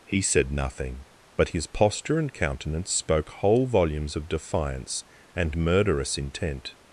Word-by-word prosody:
He 95 -1 +1
said 65 -7 +4
nothing, 65 -2 -5 0.3
but - - +4
his - - -3
posture 105 +8 +2
and 150 -5 -1
countenance 80 +6 -3
spoke 80 -1 +2
whole 115 +6 +3
volumes 75 -9 +1
of 80 0 -6
defiance 70 -4 -3 0.3
and 85 -2 -1
murderous 85 -3 +2
intent. 70 -1 -6
80 Hz, 140 wpm, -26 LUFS, 70-95 Hz, 0.3 s, said